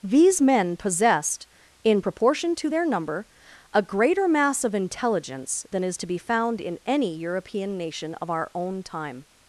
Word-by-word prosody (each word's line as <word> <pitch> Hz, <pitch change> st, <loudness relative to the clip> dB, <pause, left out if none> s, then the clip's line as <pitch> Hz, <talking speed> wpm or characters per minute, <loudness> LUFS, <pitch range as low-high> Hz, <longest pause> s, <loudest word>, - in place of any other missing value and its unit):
These 310 Hz, -, +6 dB
men 245 Hz, -11 st, +4 dB
possessed, 200 Hz, -4 st, +2 dB, 0.4 s
in 215 Hz, -3 st, +5 dB
proportion 265 Hz, -, +1 dB
to 310 Hz, -1 st, -2 dB
their 325 Hz, +3 st, 0 dB
number, 180 Hz, -, -3 dB, 0.5 s
a 210 Hz, -, +5 dB
greater 295 Hz, -, +2 dB
mass 285 Hz, -4 st, +3 dB
of 220 Hz, -3 st, -1 dB
intelligence 180 Hz, -, -3 dB
than 190 Hz, -1 st, -2 dB
is 180 Hz, -1 st, -3 dB
to 210 Hz, -, -7 dB
be 180 Hz, -1 st, -4 dB
found 230 Hz, +2 st, -1 dB
in 170 Hz, -1 st, -7 dB
any 245 Hz, -, 0 dB
European 190 Hz, +4 st, -5 dB
nation 160 Hz, -1 st, -7 dB
of 170 Hz, -, -8 dB
our 165 Hz, -1 st, -3 dB
own 185 Hz, +2 st, -5 dB
time. 150 Hz, -7 st, -10 dB
200 Hz, 165 wpm, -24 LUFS, 175-255 Hz, 0.5 s, These